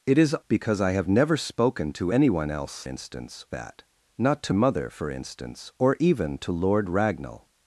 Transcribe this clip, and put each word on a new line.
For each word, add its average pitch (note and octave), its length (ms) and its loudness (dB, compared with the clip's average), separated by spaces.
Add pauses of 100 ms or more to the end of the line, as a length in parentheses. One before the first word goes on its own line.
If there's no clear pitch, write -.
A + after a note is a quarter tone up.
It C3+ 100 6
is D#3 180 4 (120)
because G#2 340 2
I F#2 100 2
have F#2 160 0
never C#3 300 4
spoken A#2 560 0
to F2 180 -2
anyone G2 400 4
else C#2+ 380 -8
instance C2 680 -12
that, A#1 340 -12 (340)
not C#3 260 0
to - 100 -2
mother G2 400 2
for D#2 180 -8
instance, B1+ 720 -12
or C3 200 2
even G#2+ 400 0
to - 120 -6
Lord F#2+ 360 2
Ragnall. F2 600 -2 (200)